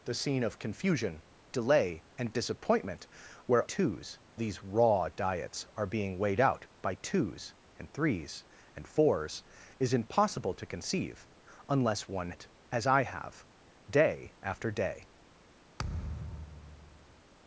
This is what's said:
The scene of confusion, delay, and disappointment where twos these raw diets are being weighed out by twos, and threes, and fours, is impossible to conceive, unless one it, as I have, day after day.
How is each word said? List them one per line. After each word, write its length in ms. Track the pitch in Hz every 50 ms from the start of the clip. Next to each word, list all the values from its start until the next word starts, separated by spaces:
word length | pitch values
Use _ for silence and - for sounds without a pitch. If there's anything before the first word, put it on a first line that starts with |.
| _
The 100 | 131 117
scene 260 | - - 147 139 131
of 160 | 120 104 -
confusion, 640 | - - 117 101 - - 196 170 117 113 92 80 80 - - - - - -
delay, 520 | - 127 113 120 147 147 107 90 82 80 - - -
and 160 | - 123 113 -
disappointment 720 | 123 110 - 107 - - - 220 233 - 98 85 - - - - - - - - - -
where 180 | - 123 117 -
twos 540 | - - - 190 131 95 - - - - - - - -
these 260 | - 117 107 92 -
raw 460 | - 98 95 113 120 113 104 95 85 80 -
diets 500 | - 101 92 95 85 65 - - - - - -
are 120 | - 107 95
being 280 | 110 110 101 98 92
weighed 240 | 90 104 104 98 98
out 280 | 127 123 85 - - - - -
by 140 | - 101 95 -
twos, 540 | - - - 190 123 87 - - - - - - - - -
and 140 | - 78 -
threes, 540 | - 139 156 156 110 85 73 69 - - - - - - - - -
and 100 | 80 76
fours, 560 | - - 151 156 143 104 82 76 78 - - - - - - - - - -
is 120 | 135 120
impossible 640 | 127 123 110 - - - 208 208 - 143 - 98 90
to 180 | - 110 -
conceive, 560 | - 90 - - - 180 104 67 57 - - - - - - - - - - -
unless 380 | 139 139 123 113 104 - -
one 240 | - 95 92 87 87
it, 180 | 87 - - - - - - -
as 140 | - 120 110
I 180 | 131 131 139 123
have, 420 | - - 85 - - - - - - - - - - - - - -
day 460 | 98 143 139 113 82 67 62 - - -
after 280 | - 98 92 - - 117
day. 360 | 104 110 98 85 - - - - - - - - - - - - - - - - - - - - - - - - - - - - - - - - - - - - - - - - - - - - - - - - - - -